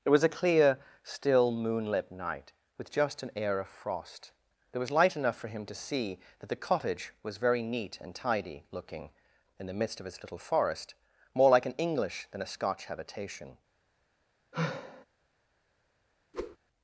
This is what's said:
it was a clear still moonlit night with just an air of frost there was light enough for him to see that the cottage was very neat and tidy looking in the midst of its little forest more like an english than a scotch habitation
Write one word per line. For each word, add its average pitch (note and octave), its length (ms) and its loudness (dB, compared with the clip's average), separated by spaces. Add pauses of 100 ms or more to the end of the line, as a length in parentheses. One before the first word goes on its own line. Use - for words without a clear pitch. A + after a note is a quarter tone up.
it - 60 2
was C#3+ 140 8
a E3 60 4
clear D#3 500 6 (240)
still B2+ 480 4
moonlit A2+ 600 0
night F2 420 -6 (240)
with - 120 -10
just D3 320 0
an B2+ 140 -10
air G2+ 240 0
of F#2+ 80 -6
frost - 640 -10 (400)
there B2 80 -4
was B2 100 -2
light E3+ 260 4
enough C3 220 0
for - 100 -10
him G#2+ 200 -8
to G#2 80 -10
see A2+ 420 -4 (220)
that G#2+ 100 -14
the B2 60 -2
cottage B2 680 -2
was - 160 -8
very A#2+ 240 2
neat A2+ 400 -6
and F2+ 140 -12
tidy F2+ 560 -2
looking D#2+ 400 -10 (480)
in F#2+ 80 -8
the F#2 80 -6
midst A2 240 -2
of F#2 80 -10
its - 160 -12
little F#2+ 160 -12
forest G#2 560 0 (400)
more C3 160 8
like B2+ 160 6
an B2+ 100 -6
english D3+ 540 -2
than G2 100 -8
a F#2 60 -4
scotch - 380 -4
habitation D#2+ 720 -10 (3250)